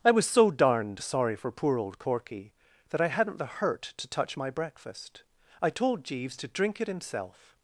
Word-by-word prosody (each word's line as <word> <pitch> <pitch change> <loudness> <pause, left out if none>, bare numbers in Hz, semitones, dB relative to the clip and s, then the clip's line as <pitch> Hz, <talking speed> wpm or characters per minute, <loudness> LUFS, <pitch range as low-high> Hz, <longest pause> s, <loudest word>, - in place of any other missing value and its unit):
I 235 - +9
was 225 -4 +6
so 225 -3 +8
darned 115 - +3
sorry 125 -5 0
for 125 +4 -6
poor 130 +3 +1
old 100 -4 -5
Corky 110 -5 -5 0.4
that 155 - -1
I 170 - +5
hadn't 210 +4 +1
the - - -4
hurt - - -3
to - - -6
touch - - -3
my 135 0 -3
breakfast. 160 +2 -9 0.4
I 170 - +4
told 250 +7 0
Jeeves 130 -2 -6
to - - -7
drink 205 +3 -1
it 225 - -2
himself. 100 - -8
135 Hz, 195 wpm, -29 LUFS, -, 0.4 s, I